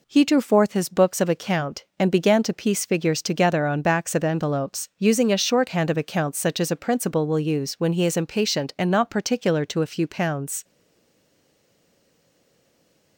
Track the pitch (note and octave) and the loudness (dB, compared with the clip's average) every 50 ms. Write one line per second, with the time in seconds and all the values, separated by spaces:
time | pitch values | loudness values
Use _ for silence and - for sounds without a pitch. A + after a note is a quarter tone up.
0 | _ _ - C#4+ C#4+ - D4+ C#4 - - G#3 G#3 G#3 - - G3 F3 - - - | _ _ 2 2 4 4 2 2 2 4 4 4 4 4 0 -4 -4 -2 2 2
1 | F#3 F#3 - - F#3 F3 E3 _ - - F#3+ D#3+ D3 C#3+ C#3+ - - _ _ - | 2 2 2 -2 0 0 -2 _ -2 -2 -2 -2 -2 -6 -10 -14 -18 _ _ 0
2 | F#3+ F#3 F#3 F#3 E3 G3+ G#3 A3+ A3 - F#3+ - - G#3+ G3+ - - _ - - | 0 2 2 2 4 4 4 4 2 -2 -6 -4 -2 -2 -2 -2 -2 _ -2 0
3 | E3 E3 D#3 - - - E3+ D#3 F3+ F3 E3 D#3 D3 D3 C#3+ D3 D3 E3+ E3 E3+ | 0 0 -2 -2 -4 -6 0 2 2 2 2 0 0 0 -2 0 0 0 0 0
4 | - - - E3 D#3+ D#3 D#3+ E3 D#3 D3 D3 C#3 C3+ C#3 - - - - _ _ | -2 -2 -4 -2 0 0 -2 -2 -2 -2 -2 -2 -4 -6 -8 -12 -12 -12 _ _
5 | F#3+ G#3+ A3+ A#3 B3 A3 G3+ F#3+ - - A#3+ B3 B3+ - - F3 E3 D#3 D#3+ D#3+ | 2 2 4 4 2 2 2 0 0 0 0 0 0 0 -2 -2 0 0 0 -2
6 | D3 - - F#3 D#3 D3 - - - E3+ - - F3 - E3+ - - - B3 B3 | -4 -2 -2 -2 -2 -2 -4 -2 -2 -2 0 0 -2 -2 -2 -4 -2 -2 -2 -2
7 | - F3 - D#3+ D#3 D3+ D#3 D#3 D3+ D#3+ D#3 D3 C#3 - - _ E3+ E3 E3+ F3 | -2 -2 0 0 0 0 0 0 0 0 0 -2 -2 -4 -4 _ -2 0 2 2
8 | F3 E3+ - F3 E3 - - A3 G#3+ - - E3 C#3 C3+ - - F3+ F3+ F#3 G#3 | 0 2 0 -2 -4 -2 -2 -2 -2 0 0 -2 -4 -4 -4 -4 -2 0 2 0
9 | A#3 - - G#3 - - B3 A#3+ - F#3 E3 D3+ D3 - - E3 D#3+ - - - | 0 0 -4 -6 -2 -2 -4 0 0 0 0 0 -2 -2 -2 -2 -2 -2 -2 -4
10 | E3 D3+ - - F3+ E3 D3+ C#3 C#3 C#3 - - - _ _ _ _ _ _ _ | -4 -4 -2 -4 -4 -2 -2 -4 -6 -8 -8 -10 -12 _ _ _ _ _ _ _
11 | _ _ _ _ _ _ _ _ _ _ _ _ _ _ _ _ _ _ _ _ | _ _ _ _ _ _ _ _ _ _ _ _ _ _ _ _ _ _ _ _
12 | _ _ _ _ _ _ _ _ _ _ _ _ _ _ _ _ _ _ _ _ | _ _ _ _ _ _ _ _ _ _ _ _ _ _ _ _ _ _ _ _
13 | _ _ _ | _ _ _